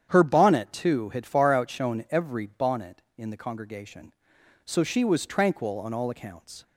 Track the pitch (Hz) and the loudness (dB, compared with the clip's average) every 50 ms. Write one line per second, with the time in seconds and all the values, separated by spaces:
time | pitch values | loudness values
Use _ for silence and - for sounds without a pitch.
0 | _ _ - 180 175 135 - 151 185 208 160 123 101 _ - - - 175 151 123 | _ _ 6 6 6 6 6 6 6 6 6 4 0 _ -12 -4 -2 0 0 0
1 | 110 101 - 123 110 - - 143 139 143 139 127 123 - - - 135 123 117 110 | -2 -6 -8 -8 -10 -2 2 4 4 4 4 2 0 -4 -6 -4 -4 -4 -4 -4
2 | 113 _ 156 165 175 151 123 113 107 101 _ _ 131 127 127 117 95 87 87 _ | -6 _ -4 -4 -2 -4 -8 -8 -8 -10 _ _ -4 -2 -2 -4 -8 -14 -18 _
3 | _ _ _ - 113 110 107 - - 123 117 110 110 104 110 101 104 - - 85 | _ _ _ -12 -10 -10 -10 -10 -10 -10 -10 -10 -12 -12 -14 -14 -14 -16 -18 -20
4 | - - _ _ _ _ _ _ _ _ _ _ _ - - 175 160 - - 247 | -20 -20 _ _ _ _ _ _ _ _ _ _ _ -2 0 0 0 0 0 0
5 | 247 226 175 139 - - - - 196 196 165 - 123 107 101 104 95 113 113 117 | 2 2 2 0 0 -4 0 2 2 2 0 -2 -6 -6 -6 -6 -8 -6 -6 -4
6 | 123 123 120 - - 104 90 82 _ - - - - _ _ | -4 -6 -6 -8 -12 -14 -14 -16 _ -20 -20 -20 -20 _ _